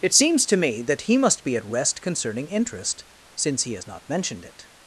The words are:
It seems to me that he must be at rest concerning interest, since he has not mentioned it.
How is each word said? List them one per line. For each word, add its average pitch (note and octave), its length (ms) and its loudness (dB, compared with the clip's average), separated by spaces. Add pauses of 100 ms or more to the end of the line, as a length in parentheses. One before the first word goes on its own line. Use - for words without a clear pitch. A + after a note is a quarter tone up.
It F3+ 120 2
seems D#4 340 6
to G3+ 100 4
me B2+ 240 2
that C#3 200 -2
he A#3 160 4
must C4 260 2
be B2+ 120 0
at G#2+ 100 -2
rest A#2 360 -2
concerning C3 460 -4
interest, F#3+ 560 -4 (320)
since C#3 280 -2
he A#2+ 100 -6
has F2+ 120 -10
not F#2 220 -16
mentioned C3 380 -4
it. - 240 -20 (200)